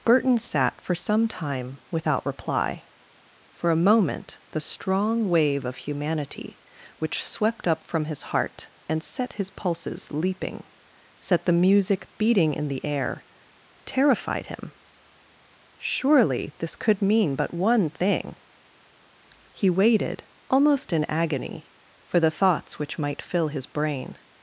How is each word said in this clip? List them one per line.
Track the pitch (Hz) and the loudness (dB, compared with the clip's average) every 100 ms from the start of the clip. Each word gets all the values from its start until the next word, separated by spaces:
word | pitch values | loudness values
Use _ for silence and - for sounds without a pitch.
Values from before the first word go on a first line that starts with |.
Burton | - 254 254 240 | 4 4 4 0
sat | - 151 127 - | 0 0 0 -2
for | - | -6
some | 175 - 214 226 | -4 0 0 0
time | - 151 131 127 135 _ | -4 -4 -4 -6 -10 _
without | 160 156 135 | -2 0 0
reply. | - 127 - 135 60 - - _ _ _ _ _ _ | -2 -6 -2 0 0 -4 -14 _ _ _ _ _ _
For | - 170 | -4 0
a | 165 | 2
moment | 185 226 160 104 - - _ | 4 4 2 -2 -8 -18 _
the | 202 | -4
strong | - - - 190 214 233 208 | -4 -6 -2 0 0 -2 2
wave | 170 151 139 | 2 2 0
of | 123 - | -4 -6
humanity | - 147 147 156 143 - - - _ - - - | -6 -4 -2 -2 -4 -8 -12 -14 _ -20 -20 -6
which | 160 - | -6 -4
swept | - - 214 - 180 | -4 0 -2 0 -2
up | 160 | -2
from | - 160 | -2 -4
his | 151 147 | -2 -6
heart | - 139 - - - _ - | -2 -2 -2 -6 -14 _ -4
and | 160 | -4
set | - - 247 | -4 -8 -6
his | - 185 | -4 -6
pulses | - 185 165 - - - | -2 -2 -2 -4 -8 -6
leaping, | 147 185 185 - - - _ _ _ _ _ | -2 -2 -2 -6 -8 -14 _ _ _ _ _
set | - 180 | 0 0
the | - | 4
music | 170 185 202 185 190 - _ | 4 6 6 4 -2 -2 _
beating | 220 220 160 | 2 4 2
in | - 147 | 2 -2
the | 135 | -4
air, | 147 147 127 - _ _ _ _ _ _ | -2 -2 -2 -6 _ _ _ _ _ _
terrified | - - 285 240 - - | -6 2 2 2 -2 -6
him. | - - 147 - _ _ _ _ _ _ _ _ _ _ | -6 -10 -12 -16 _ _ _ _ _ _ _ _ _ _
Surely | - - 269 302 165 123 82 - | -8 -2 4 4 4 0 -4 -6
this | 165 - | -8 -2
could | - 202 | 0 2
mean | 196 220 175 | 4 4 2
but | 135 131 | 0 -2
one | 170 196 240 160 | 0 2 2 0
thing! | - 202 151 - - _ _ _ _ _ _ _ _ _ - _ | 0 0 0 -4 -14 _ _ _ _ _ _ _ _ _ -20 _
He | - 190 | 0 2
waited | 175 214 226 139 - - _ _ | 4 4 2 0 -6 -12 _ _
almost | 262 294 277 - | 2 4 2 0
in | 160 | -2
agony | 151 156 165 135 120 - - _ _ _ | 0 -2 -2 -2 -6 -10 -14 _ _ _
for | _ 175 | _ 2
the | 156 | 2
thoughts | - 190 151 - - | 4 2 2 -4 -8
which | 180 - | -8 -4
might | 147 - | -4 -4
fill | - 175 156 | -4 -2 0
his | 143 - | -4 -6
brain. | 151 151 139 131 - _ _ | -2 -2 -2 -6 -12 _ _